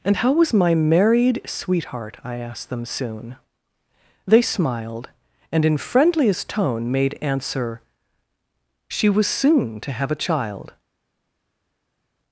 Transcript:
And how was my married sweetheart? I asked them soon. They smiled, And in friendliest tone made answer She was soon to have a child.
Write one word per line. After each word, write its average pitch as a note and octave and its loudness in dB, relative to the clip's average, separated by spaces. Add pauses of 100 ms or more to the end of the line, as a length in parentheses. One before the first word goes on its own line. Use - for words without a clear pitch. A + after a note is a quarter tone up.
And G3+ 0
how B3+ 0
was D#4+ 2
my F3+ 4
married G#3+ 4
sweetheart? C3 -4
I B2 -6
asked A#2 -10
them A#2+ -6
soon. A2+ -8 (920)
They A3 6
smiled, A#2 -4 (420)
And D#3+ 2
in D#3 2
friendliest C#4 2
tone A#2+ -2
made C3+ 0
answer C3 -4 (1040)
She - 0
was G3+ 2
soon E3 0
to C#3 -6
have C3 -4
a - -4
child. A2+ -4 (1600)